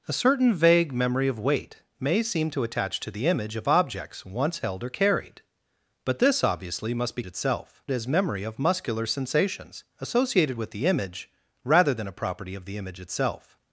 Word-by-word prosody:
A - - -3
certain 255 -3 +4
vague 170 -1 +6
memory 125 +2 +1
of 130 -4 -1
weight 135 +6 -2 0.2
may 165 - +2
seem 165 -8 0
to 140 -3 -2
attach 95 -5 -2
to 105 - -6
the 110 +9 -2
image 110 -12 0
of 110 - -6
objects - - +1
once 130 - -2
held 95 +4 -4
or 125 - -4
carried; 200 +9 0 0.6
but - - 0
this, 275 +1 +4
obviously, 95 +6 -1
must 120 0 -2
be 120 - -3
itself 90 - -4
as 125 -3 -2
memory 150 - 0
of 110 +3 -7
muscular 135 -9 0
sensations 135 - -1 0.2
associated 195 - +2
with 115 -2 -6
the 125 - -1
image 95 - -2 0.3
rather 150 0 +6
than 110 -3 -6
a 95 - -13
property 95 +1 -5
of 90 -2 -13
the 100 +1 -7
image 95 -2 -9
itself. 90 - -4
125 Hz, 185 wpm, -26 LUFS, 105-170 Hz, 0.6 s, vague